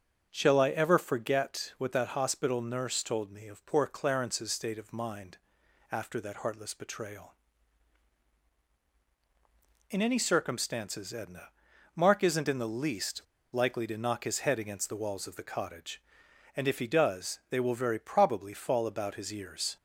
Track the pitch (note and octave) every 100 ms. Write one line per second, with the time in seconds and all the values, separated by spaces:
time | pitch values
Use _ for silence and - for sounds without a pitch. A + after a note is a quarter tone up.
0 | _ _ _ - D#3 C#3 C3+ D#3+ D#3 F3
1 | - B2+ A2+ C3+ C3 - - - C3 C3
2 | A#2 C#3+ C3 - C3+ B2 A#2 B2 B2+ -
3 | - A2+ G2+ G2+ G#2+ G#2 - D3+ C3+ -
4 | C#3+ C3 A#2+ - A2 - A#2 A2 G#2 A2+
5 | A#2 G2+ F#2 - _ _ _ _ _ A2+
6 | - A#2+ G2+ G2+ A#2 G#2+ G#2 - - -
7 | G#2 G2+ F#2+ _ _ _ _ _ _ _
8 | _ _ _ _ _ _ _ _ _ _
9 | _ _ _ _ _ _ _ _ _ F#3+
10 | A3+ B3+ - E3+ - A#2+ - A#2 G2+ -
11 | G2 A#2+ F#2+ F2 - _ _ - - -
12 | F3+ G3+ F#3 D#3+ C#3+ C3+ A2+ A2+ D3+ G2
13 | - - _ _ _ B2 B2 B2 A2+ A2
14 | A#2+ A#2 A#2 - D3+ A#2 G#2 G2 - G#2+
15 | G#2+ G2 - - - - F#2+ E2+ - -
16 | _ - - - - - C3+ - A#2+ D#3+
17 | C#3 F#2 F2+ - _ C3 B2 A#2+ B2+ A2
18 | - - G3 G#2 G2+ G#2 - B2+ A2+ G#2
19 | G2+ G#2 G2 G#2 F#2 D#2 - -